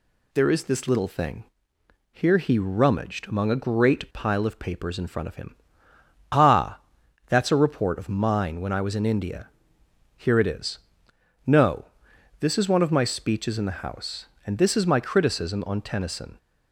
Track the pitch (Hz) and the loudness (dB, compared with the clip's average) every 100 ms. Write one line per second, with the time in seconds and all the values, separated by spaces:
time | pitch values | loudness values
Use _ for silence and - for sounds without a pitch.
0 | _ _ _ 139 139 156 - 131 - 120 | _ _ _ 0 2 0 -2 -4 0 0
1 | 92 - 80 - - _ _ _ _ _ | 0 -4 -6 -8 -16 _ _ _ _ _
2 | _ - 156 185 147 117 95 95 139 87 | _ -4 0 2 2 0 0 2 2 2
3 | 92 - - 104 107 127 123 113 123 151 | -4 -12 -6 -2 0 -2 -2 2 4 2
4 | - - 110 101 107 - - 87 87 92 | -4 -6 -2 0 -2 -4 -8 -6 -6 -6
5 | 87 - 80 - - - _ _ _ _ | -8 -8 -8 -10 -16 -18 _ _ _ _
6 | _ _ _ 143 147 107 53 - _ _ | _ _ _ 6 6 6 2 -10 _ _
7 | _ _ _ 123 - 147 147 - 98 85 | _ _ _ 0 2 2 2 2 -4 -2
8 | 90 98 110 104 92 82 95 98 98 104 | -4 -2 2 2 0 -4 -4 -2 -2 -2
9 | 110 107 92 85 - _ _ _ _ _ | 0 0 -2 -10 -14 _ _ _ _ _
10 | _ _ - 117 98 73 - - _ _ | _ _ 2 2 2 -2 -10 -12 _ _
11 | _ _ _ _ - 147 110 - - _ | _ _ _ _ 4 6 6 2 -12 _
12 | _ _ _ _ 151 220 190 180 170 156 | _ _ _ _ -2 0 2 2 2 2
13 | 117 - - 110 - 110 101 87 65 - | 0 -4 -2 -2 -2 -4 -4 -6 -10 -10
14 | - - - _ - - 196 226 180 131 | -14 -14 -18 _ -8 0 0 2 2 0
15 | - 196 151 - 87 101 98 101 - 104 | 2 0 0 -2 -6 -6 -4 -6 -4 -6
16 | 90 - - - _ _ _ | -6 -8 -14 -18 _ _ _